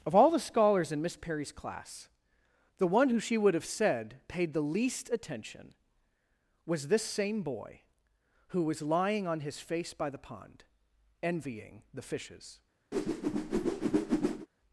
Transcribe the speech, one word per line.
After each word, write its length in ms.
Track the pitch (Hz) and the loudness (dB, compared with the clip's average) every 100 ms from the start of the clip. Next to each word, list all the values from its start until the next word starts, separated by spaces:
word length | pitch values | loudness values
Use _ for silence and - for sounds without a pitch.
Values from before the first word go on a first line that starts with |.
Of 100 | - | 6
all 160 | 190 285 | 8 8
the 80 | 330 | 6
scholars 520 | - 233 208 196 156 | 0 4 6 6 2
in 100 | 151 | -2
Miss 160 | 170 - | -2 -6
Perry's 340 | 170 156 139 | -6 -4 -6
class, 580 | - 117 90 - - - _ _ _ _ _ _ _ | -8 -10 -10 -12 -16 -18 _ _ _ _ _ _ _
the 100 | 180 | 2
one 220 | 202 277 | 6 6
who 100 | 233 | 4
she 180 | - 226 | 2 4
would 160 | 202 | 4
have 120 | 165 | 4
said 560 | - - 214 127 110 127 - | -2 0 2 2 -4 -14 -10
paid 260 | 175 170 | -4 0
the 80 | 156 | 0
least 500 | 147 180 254 - - | 0 2 0 -2 -4
attention 640 | 233 - 120 - - - - _ _ _ _ _ _ _ _ | -4 -4 -10 -10 -16 -20 -20 _ _ _ _ _ _ _ _
was 220 | - 165 143 | -4 -4 2
this 160 | 220 | 0
same 400 | - - 202 220 | 2 -2 -2 -2
boy 380 | 151 113 104 - _ _ _ _ _ _ _ | -4 -6 -10 -18 _ _ _ _ _ _ _
who 140 | 185 | 0
was 180 | 156 151 | 0 0
lying 460 | 151 165 190 214 185 | 0 2 2 0 -2
on 140 | 160 | -4
his 180 | 147 - | -4 -10
face 340 | - 165 165 | -4 -4 -4
by 160 | - 151 | -6 -6
the 80 | 135 | -6
pond, 460 | - 104 95 - - _ _ _ _ _ | -14 -16 -16 -20 -20 _ _ _ _ _
envying 600 | 170 175 139 110 101 101 _ | -2 -2 -4 -10 -14 -20 _
the 80 | 131 | -16
fishes. 600 | - 143 - 87 - - _ _ _ - - - - - - - - - - - - - - - - _ _ | -8 -8 -8 -16 -20 -20 _ _ _ -4 -4 -4 -4 -4 -2 -2 -2 -2 0 0 0 0 0 -4 -12 _ _